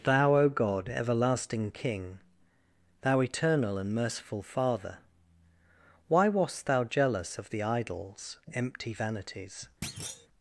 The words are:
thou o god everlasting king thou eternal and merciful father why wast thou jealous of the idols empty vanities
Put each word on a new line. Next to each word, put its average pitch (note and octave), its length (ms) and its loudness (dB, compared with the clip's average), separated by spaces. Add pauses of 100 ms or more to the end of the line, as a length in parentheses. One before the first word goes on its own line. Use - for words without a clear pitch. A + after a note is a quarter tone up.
thou C#3+ 320 6
o C#3+ 140 6
god G2+ 400 0
everlasting A#2+ 800 0
king F#2+ 500 -6 (800)
thou C3 180 4
eternal B2+ 560 2
and G2 160 -2
merciful A2 500 -4
father A2 580 -2 (1080)
why F#3+ 220 6
wast G3 340 0
thou B2+ 200 2
jealous A2+ 540 0
of G#2 120 -14
the G#2+ 120 -4
idols G#2 760 -4 (160)
empty B2 400 -6
vanities G#2 760 -8 (720)